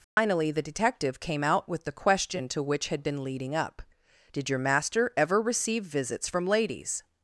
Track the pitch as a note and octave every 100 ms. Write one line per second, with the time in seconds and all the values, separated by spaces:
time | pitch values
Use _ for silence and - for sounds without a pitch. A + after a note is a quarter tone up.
0 | _ - A3 F3 D#3 D3+ D3+ D3+ A3+ -
1 | C#3 C3 - D3 D3 F#3 - E3+ - -
2 | G3+ G3 - F#3 B2+ D#3 C#3+ C#3+ - D3+
3 | D3 C#3+ C3+ C3 C3 D#3 C3+ - - _
4 | _ _ _ D3 C#3 C3+ C3 C#3 - A3+
5 | A#3+ - D3+ G3+ A3+ A#3 - A3+ F#3+ D3
6 | A#2+ A#2+ - F3+ F3+ G#3+ A3 G2 - -
7 | _ _